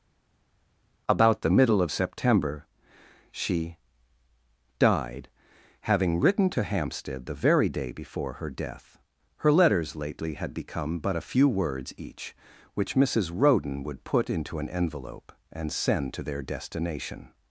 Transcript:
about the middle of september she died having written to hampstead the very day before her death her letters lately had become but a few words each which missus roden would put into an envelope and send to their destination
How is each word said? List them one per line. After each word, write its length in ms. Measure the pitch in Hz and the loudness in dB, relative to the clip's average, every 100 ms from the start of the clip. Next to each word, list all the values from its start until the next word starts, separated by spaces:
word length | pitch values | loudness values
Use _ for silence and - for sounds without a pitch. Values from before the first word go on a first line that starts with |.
| _ _ _ _ _ _ _ _ _ _ - | _ _ _ _ _ _ _ _ _ _ 0
about 340 | 92 113 107 | 4 6 4
the 100 | 85 | 4
middle 300 | 98 127 104 | 6 6 4
of 100 | 87 | 2
september 760 | - 92 - 123 107 76 76 _ _ _ - - _ _ | 0 -4 0 2 4 2 -6 _ _ _ -20 -20 _ _
she 460 | - - 87 82 85 _ _ _ _ _ _ _ _ _ _ | -10 -2 -2 -2 -10 _ _ _ _ _ _ _ _ _ _
died 500 | 120 90 60 62 - _ _ _ _ _ | 4 4 -2 -10 -14 _ _ _ _ _
having 360 | - 98 90 85 | 0 2 4 4
written 300 | 143 202 185 | 2 4 0
to 140 | - | 0
hampstead 640 | 98 101 73 - - 65 64 | -2 0 -2 -4 -8 -8 -8
the 80 | |
very 340 | 73 120 165 101 | -2 2 2 2
day 240 | 71 64 | -2 -6
before 420 | 67 78 85 69 | -8 -8 -6 -6
her 140 | 64 80 | -6 -8
death 500 | 67 69 57 _ _ _ _ _ _ | -6 -8 -10 _ _ _ _ _ _
her 160 | 151 | 2
letters 420 | 156 165 95 78 | 4 4 2 -2
lately 400 | 78 76 73 80 | -6 -8 -4 -6
had 200 | 78 78 | -4 -6
become 440 | 82 78 85 76 82 | -6 -6 -6 -4 -2
but 180 | 95 85 | -2 -4
a 120 | - | -2
few 220 | 123 143 | 2 2
words 440 | 95 82 67 65 - | 2 -2 -4 -8 -10
each 380 | 73 - - _ - - _ - | -12 -12 -16 _ -20 -20 _ -4
which 200 | 98 131 | 0 2
missus 360 | 135 117 82 | 2 2 -2
roden 500 | 87 143 113 71 69 | 2 4 4 0 -6
would 220 | 71 69 | -6 -8
put 260 | - 127 - | -2 -2 0
into 300 | 90 76 80 | -4 -2 -4
an 100 | 73 | -4
envelope 640 | 90 87 73 60 55 - _ _ | 0 0 -2 -10 -12 -18 _ _
and 200 | 80 80 | -6 -6
send 420 | - - 92 67 | -2 0 0 -2
to 80 | - | -4
their 200 | 73 71 | -6 -6
destination 880 | 69 71 - 82 82 73 - - - _ _ | -6 -8 -6 -4 -4 -4 -8 -12 -16 _ _